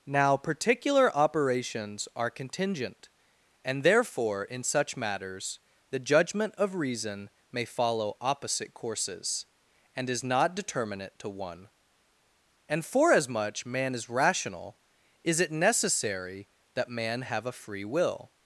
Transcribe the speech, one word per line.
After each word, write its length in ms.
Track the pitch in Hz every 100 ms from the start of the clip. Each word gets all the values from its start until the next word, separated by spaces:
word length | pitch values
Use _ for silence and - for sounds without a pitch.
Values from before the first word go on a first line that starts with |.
Now 300 | - 139 139
particular 800 | 139 - 151 208 247 285 277 254
operations 920 | 143 151 160 135 127 120 117 104 104 -
are 160 | - 117
contingent, 760 | - 131 - 196 175 107 - - _ _ _ _ _
and 200 | - 135
therefore 600 | 147 220 240 - 113 98
in 200 | 101 127
such 340 | - 151 143 -
matters 640 | 110 98 95 95 - - _ _ _
the 80 | 131
judgment 560 | 123 147 175 208 214 -
of 180 | 202
reason 540 | 185 139 117 110 101 101 _ _
may 140 | 123
follow 520 | 117 - 117 113 104 -
opposite 520 | 127 139 117 - 107
courses, 720 | - 117 107 - 87 - - - _ _ _ _
and 140 | - 127
is 140 | 123
not 320 | 127 127 170
determinate 640 | 185 196 143 107 98 98 _
to 100 | 107
one. 400 | 98 95 85 95 _ _ _ _ _ _ _ _ _ _
And 180 | 156
forasmuch 800 | 156 262 330 233 127 113 107 -
man 280 | 123 127 131
is 160 | 123 110
rational 680 | 120 156 185 120 87 95 _ _ _ _ _
is 160 | 170 160
it 120 | 175
necessary 960 | 156 185 233 202 - 113 95 92 95 101 _ _
that 160 | - 120
man 320 | 117 113 120
have 240 | 123 113
a 60 | 120
free 340 | - - 101
will. 460 | 104 147 151 - - _